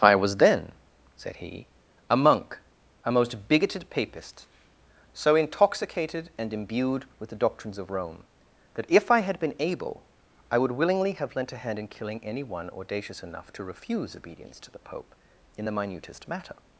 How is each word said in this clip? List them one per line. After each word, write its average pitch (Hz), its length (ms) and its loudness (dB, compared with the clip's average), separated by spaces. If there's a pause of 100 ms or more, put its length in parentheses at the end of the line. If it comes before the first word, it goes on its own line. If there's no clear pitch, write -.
"I 104 140 10
was 98 220 2
then," 127 340 6 (440)
said - 200 -12
he, 90 320 -14 (420)
"a 117 80 6
monk, 139 420 4 (440)
a 120 80 0
most 120 400 0
bigoted 165 400 2
Papist, - 580 -6 (640)
so 151 240 4
intoxicated 165 1000 0
and 113 160 -4
imbued 123 500 -2 (160)
with 107 80 -10
the 110 140 -6
doctrines 107 360 -2
of 95 140 -8
Rome, 90 380 -6 (480)
that - 160 -4
if 202 180 6
I 233 120 6
had 190 180 -4
been 151 200 -2
able - 460 -4 (460)
I 123 80 4
would 127 140 2
willingly 185 400 0
have 139 220 -8
lent 127 180 -4
a 127 40 -12
hand 113 220 -6
in 107 80 -8
killing 110 360 -10
any 113 200 -6
one 87 300 -8
audacious 98 500 -8
enough 85 300 -14
to 104 100 -10
refuse 120 520 -6
obedience 80 440 -18
to - 120 -20
the - 140 -20
pope - 300 -14 (420)
in 107 80 -6
the 107 80 -2
minutest 101 560 -8
matter. 175 280 -8 (240)